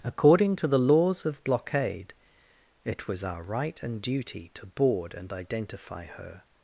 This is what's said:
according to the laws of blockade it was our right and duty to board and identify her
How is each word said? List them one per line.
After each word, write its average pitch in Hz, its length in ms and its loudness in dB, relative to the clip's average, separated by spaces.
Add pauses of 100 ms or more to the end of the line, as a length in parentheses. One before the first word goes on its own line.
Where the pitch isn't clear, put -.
according 180 540 6
to 156 120 -2
the 135 100 4
laws 160 480 4
of 151 180 -6
blockade 113 680 -2 (720)
it - 220 -6
was 90 160 -4
our 87 200 -6
right 120 400 -6
and 117 180 -6
duty 120 540 -6
to - 100 -16
board 98 480 0
and 92 180 -12
identify 95 760 -8
her 87 380 -16 (200)